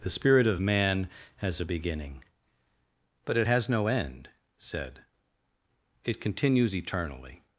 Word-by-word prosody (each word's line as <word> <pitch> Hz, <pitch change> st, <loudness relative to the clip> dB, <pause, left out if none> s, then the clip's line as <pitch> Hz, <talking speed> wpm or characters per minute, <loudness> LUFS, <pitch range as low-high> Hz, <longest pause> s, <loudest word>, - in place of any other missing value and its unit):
The -, -, -5 dB
spirit 135 Hz, -3 st, +6 dB
of 95 Hz, -5 st, +1 dB
man 95 Hz, -2 st, +2 dB, 0.3 s
has 95 Hz, -5 st, -2 dB
a 90 Hz, -, -3 dB
beginning, 75 Hz, -6 st, -6 dB, 1.0 s
but -, -, -2 dB
it 115 Hz, -1 st, +3 dB
has 120 Hz, +1 st, +2 dB
no 110 Hz, -4 st, +1 dB
end; 65 Hz, -11 st, -3 dB, 0.3 s
said -, -, -8 dB, 1.0 s
it -, -, -3 dB
continues 115 Hz, +1 st, +2 dB
eternally. 75 Hz, -8 st, -6 dB
95 Hz, 125 wpm, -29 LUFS, 80-115 Hz, 1.0 s, spirit